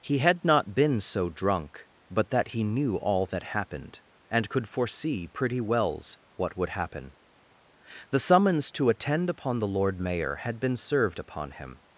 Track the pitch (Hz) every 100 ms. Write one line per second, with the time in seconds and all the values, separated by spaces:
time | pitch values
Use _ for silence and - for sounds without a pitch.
0 | - 143 156 175 170 151 - 101 151 120
1 | - 104 87 80 95 92 73 - - _
2 | _ 92 107 127 - 113 107 113 143 92
3 | 101 95 92 92 - 107 98 73 64 -
4 | _ _ _ 117 107 135 110 - 120 -
5 | 160 113 82 - 127 123 107 117 95 73
6 | - - _ - 90 92 90 98 85 76
7 | 67 - _ _ _ _ _ _ - -
8 | - 135 - 180 202 160 - - 127 113
9 | - 156 180 170 131 120 104 98 98 92
10 | 90 87 71 71 117 117 127 123 - 143
11 | 107 82 - 78 73 - 67 64 _